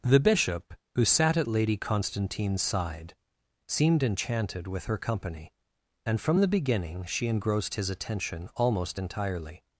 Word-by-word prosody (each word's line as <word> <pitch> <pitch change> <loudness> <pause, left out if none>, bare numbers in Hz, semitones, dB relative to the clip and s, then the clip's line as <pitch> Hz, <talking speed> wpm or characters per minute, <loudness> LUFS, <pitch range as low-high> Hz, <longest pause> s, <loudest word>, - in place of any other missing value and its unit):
The 135 +1 +7
Bishop, 90 - +2 0.2
who 120 - +4
sat 160 +8 +6
at 165 -6 +1
Lady 110 -1 +1
Constantine's 100 -1 -2
side, 85 -4 -3 0.5
seemed 160 0 +3
enchanted 100 -4 -1
with 95 -1 -6
her 110 -1 -1
company, 90 -9 -6 0.5
and 110 -2 0
from 165 +5 +3
the 200 - +6
beginning 115 - -1
she 90 +6 -2
engrossed 105 -2 -1
his 100 -3 -2
attention 95 -3 -5
almost 100 -7 0
entirely. 90 -3 -5
105 Hz, 140 wpm, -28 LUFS, 90-120 Hz, 0.5 s, The